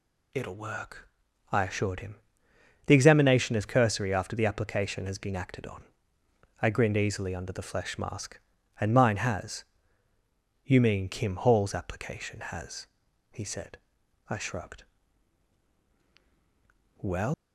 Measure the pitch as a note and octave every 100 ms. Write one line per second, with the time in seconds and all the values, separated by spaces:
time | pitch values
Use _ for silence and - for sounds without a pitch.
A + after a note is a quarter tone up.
0 | _ _ _ C3+ A#2 G2 A2 G#2 - -
1 | - _ _ _ _ G#2+ F#2 - G2+ F2+
2 | G2 G#2 _ _ _ _ _ _ - C#3+
3 | C#3 D3+ C#3 B2+ - A2+ - C3+ A2+ -
4 | G2 F#2+ F2+ A2+ G#2+ G2 G#2 G#2+ G2 -
5 | F#2+ F#2+ G#2 F#2+ F2+ - - - - _
6 | _ _ _ _ _ _ A2+ G#2+ A2 G#2
7 | G#2 G2+ F#2+ F#2 F#2 F#2+ - F#2+ - -
8 | F#2+ F#2+ - - _ _ _ - G#2+ A#2+
9 | A#2+ G2 A#2+ F#2 - - - _ _ _
10 | _ _ _ _ _ _ - C3 A#2 G2+
11 | F#2+ - G#2+ F2+ B2+ A2 G2+ F2 - -
12 | - - - - - F2 - - - _
13 | _ _ _ - G#2 - - - _ _
14 | _ _ _ G2+ - F2+ - - _ _
15 | _ _ _ _ _ _ _ _ _ _
16 | _ _ _ _ _ _ _ _ _ _
17 | G#2 F2+ A2 D#3+ _